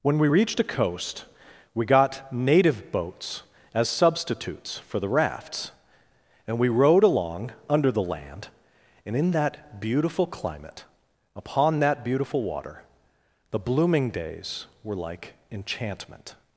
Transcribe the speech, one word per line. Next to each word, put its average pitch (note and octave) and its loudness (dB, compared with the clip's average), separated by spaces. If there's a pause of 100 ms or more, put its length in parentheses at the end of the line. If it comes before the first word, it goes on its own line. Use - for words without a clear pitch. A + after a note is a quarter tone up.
When D3 2
we D3+ 4
reached F3+ 4
a A3+ 2
coast, - -4 (480)
we A#2 0
got C3+ 2
native C3 2
boats - -6 (320)
as A#2 0
substitutes - 0 (100)
for G#2+ -4
the G2 -2
rafts; A#2 -2 (760)
and A2+ -2
we B2 4
rowed D3 6
along G2+ 0 (160)
under D3 2
the G#2+ 0
land; D#2 -6 (560)
and G#2 -6
in E3 2
that D3 -4
beautiful D3+ 0
climate, D#2 -10 (500)
upon D3 0
that C#3+ 2
beautiful C3 -2
water, D2+ -8 (680)
the A2 -4
blooming C3+ 2
days E2 -10 (160)
were G#2+ -6
like E2+ -10 (160)
enchantment. - -10 (220)